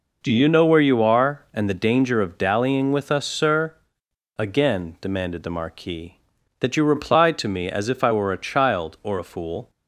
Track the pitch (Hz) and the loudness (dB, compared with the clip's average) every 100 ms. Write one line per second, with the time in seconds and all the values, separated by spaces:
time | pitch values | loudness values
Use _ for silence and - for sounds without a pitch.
0 | _ _ - 113 147 160 165 160 143 123 | _ _ -2 2 4 6 6 6 4 4
1 | 110 120 135 143 _ 113 104 90 110 123 | 4 4 2 -4 _ -4 -4 0 0 2
2 | 127 117 92 90 95 107 131 135 135 143 | 2 0 -2 -2 0 0 0 0 0 -2
3 | 139 143 - - 156 156 160 _ _ _ | -2 -4 -4 -2 0 0 -2 _ _ _
4 | _ _ _ - 107 135 143 98 85 85 | _ _ _ -8 -4 0 0 0 -6 -10
5 | 98 95 90 85 85 85 82 - - 82 | -6 -4 -4 -6 -8 -8 -8 -10 -12 -12
6 | 87 _ _ _ _ _ 127 156 151 147 | -12 _ _ _ _ _ -4 0 0 0
7 | - 160 165 160 110 95 90 101 107 127 | 2 4 4 0 -4 -4 -4 -4 -4 -2
8 | 123 107 98 92 - 143 135 95 80 - | 0 0 -2 -4 -4 0 0 0 -6 -10
9 | 107 95 85 95 82 87 123 _ | -8 -6 -8 -10 -8 -8 -10 _